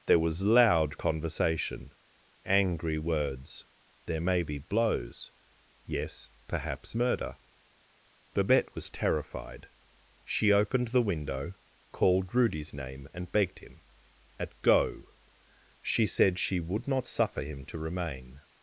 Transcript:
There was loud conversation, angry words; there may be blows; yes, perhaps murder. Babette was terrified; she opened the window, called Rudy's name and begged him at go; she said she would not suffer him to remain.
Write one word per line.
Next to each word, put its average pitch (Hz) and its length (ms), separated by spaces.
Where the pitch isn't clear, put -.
There 87 100
was 82 260
loud 98 540
conversation, 80 960
angry 90 540
words; 73 680
there 80 120
may 90 220
be 73 160
blows; 76 720
yes, 73 460
perhaps 71 480
murder. 110 420
Babette 104 400
was - 160
terrified; 71 800
she - 260
opened 107 360
the 120 160
window, 76 500
called 95 420
Rudy's 107 400
name 67 400
and 90 180
begged 104 280
him 62 220
at - 220
go; 69 420
she - 260
said 95 320
she 92 220
would 90 260
not 131 180
suffer - 360
him 69 240
to - 120
remain. 76 640